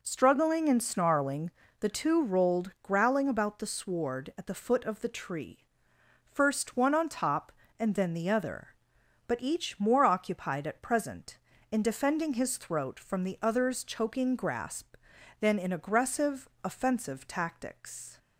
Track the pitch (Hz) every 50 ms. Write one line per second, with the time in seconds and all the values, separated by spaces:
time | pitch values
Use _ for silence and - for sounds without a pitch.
0 | _ - - - 262 262 285 254 320 320 320 330 320 302 254 233 - - - 202
1 | 175 165 160 147 139 139 139 147 160 175 _ _ - _ _ _ - 208 - -
2 | - 311 330 339 302 208 185 185 185 180 175 180 180 190 - _ - - 196 196
3 | 214 247 269 277 277 277 240 220 208 208 208 - 220 208 - - - 202 180 170
4 | 160 131 131 131 139 170 - - 175 - 185 - - - 240 254 247 226 214 -
5 | - 233 - - - - 180 160 123 - - _ _ _ _ _ _ _ _ _
6 | _ _ _ _ _ _ _ - 277 285 262 - - - - 247 247 277 294 320
7 | 330 302 - - 180 151 143 151 - - _ _ _ _ _ _ 226 220 190 -
8 | 190 175 165 170 170 185 214 220 - 120 78 - - - _ _ _ _ _ _
9 | _ _ _ _ _ - 240 240 247 269 320 349 - - - - 202 214 240 277
10 | 277 214 180 185 - - 180 - - 160 139 143 143 156 - _ - - 233 226
11 | - 135 95 85 - - - _ _ _ _ _ _ _ - 220 208 233 214 -
12 | - 277 302 311 320 311 254 220 254 247 - - - - 170 151 135 131 - -
13 | - - 196 190 180 190 190 - - 220 220 247 254 254 254 - - - - -
14 | 220 220 - 262 254 254 254 - - 165 123 117 82 - - - - _ - _
15 | _ - - - - - - _ 214 214 208 208 180 180 185 160 - 190 208 233
16 | 262 254 - - 294 294 277 262 - _ _ _ - 185 - - - 254 262 226
17 | - - 135 135 - - - 190 170 165 - _ - - - _ - - - -
18 | - - - - _ _ _